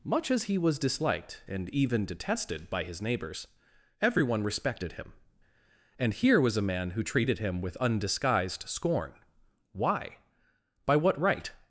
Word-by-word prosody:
Much 320 -4 0
as 250 -4 +3
he 200 -4 0
was 165 -5 +2
disliked, 135 -4 -1
and 95 -2 -6
even 120 -6 +1
detested, 90 -3 -4
by - - -1
his 90 +3 -9
neighbors, 120 +2 -4 0.5
everyone 150 - +3
respected 105 0 -3
him. - - -13 0.9
And 120 -4 +1
here 250 -6 +6
was 120 -4 +3
a - - +2
man 90 -2 -2
who 110 +4 -2
treated 115 -1 +1
him 95 -5 -3
with 90 -1 -6
undisguised 110 -3 +1
scorn. - - -1 0.6
Why? - - -1 0.7
By 140 - +5
what 175 +6 +4
right? - - +1
115 Hz, 150 wpm, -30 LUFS, 100-150 Hz, 0.9 s, here